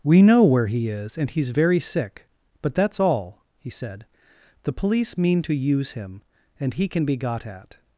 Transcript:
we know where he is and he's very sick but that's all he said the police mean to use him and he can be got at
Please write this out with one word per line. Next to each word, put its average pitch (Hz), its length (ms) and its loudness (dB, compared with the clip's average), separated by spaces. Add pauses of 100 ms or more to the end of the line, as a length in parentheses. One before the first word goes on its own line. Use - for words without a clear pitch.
we 165 180 6
know 226 220 8
where 127 240 4
he 113 220 -2
is 104 280 -8
and 147 120 -2
he's 139 220 -4
very 160 320 2
sick - 460 -8 (360)
but 143 120 -4
that's 202 260 -2
all 113 440 -2 (140)
he 123 120 -12
said 107 340 -12 (600)
the 135 80 -2
police 226 460 -2
mean 175 240 2
to 156 120 -2
use 139 380 -2
him 98 300 -12 (380)
and 131 140 -4
he 185 120 -2
can 165 180 -2
be 139 120 -2
got 117 300 -6
at 95 320 -16 (180)